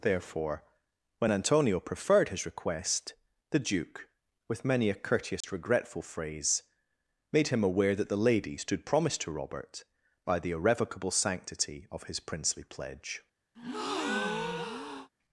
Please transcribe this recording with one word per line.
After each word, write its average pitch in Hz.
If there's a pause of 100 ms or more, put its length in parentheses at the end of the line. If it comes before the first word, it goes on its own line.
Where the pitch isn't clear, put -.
Therefore, 80 (560)
when 113
Antonio 107
preferred 185
his 95
request, - (380)
the 151
Duke, - (400)
with 113
many 123
a 95
courteous -
regretful 92
phrase, 78 (720)
made 151
him 117
aware 98
that 101
the 101
lady 101
stood -
promised 156
to 85
Robert 71 (400)
by 87
the 85
irrevocable 95
sanctity 82
of -
his -
princely -
pledge. - (2000)